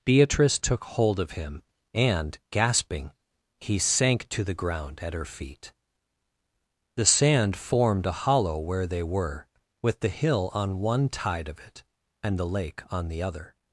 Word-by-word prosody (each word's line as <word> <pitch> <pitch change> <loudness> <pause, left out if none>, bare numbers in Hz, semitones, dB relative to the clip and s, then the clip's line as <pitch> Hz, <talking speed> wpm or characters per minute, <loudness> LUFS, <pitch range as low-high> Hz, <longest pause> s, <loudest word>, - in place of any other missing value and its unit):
Beatrice 140 +2 +6
took 125 - -1
hold 105 -4 +1
of 90 -4 -3
him, 75 -2 -10 0.3
and, 105 - +1
gasping, 115 +3 +1 0.5
he 105 - -2
sank 125 +3 +3
to 110 - -2
the 100 -1 -4
ground 80 -5 -6
at 85 -1 -7
her 80 -2 -6
feet. 70 +1 -14 1.2
The - - -1
sand 140 -10 +6
formed 110 -4 +1
a 95 - 0
hollow 95 - +1
where 90 +3 -3
they 85 -1 -4
were, 85 -2 -4 0.3
with 115 -1 -1
the 110 - +1
hill 120 -4 0
on 100 -2 -3
one 120 +7 +1
tide 85 -9 -4
of 75 - -13
it - - -20 0.4
and 100 -3 -2
the 90 -1 -3
lake 90 -3 -5
on 90 -2 -5
the 80 +2 -6
other. 95 -2 -8
95 Hz, 160 wpm, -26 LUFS, 85-115 Hz, 1.2 s, Beatrice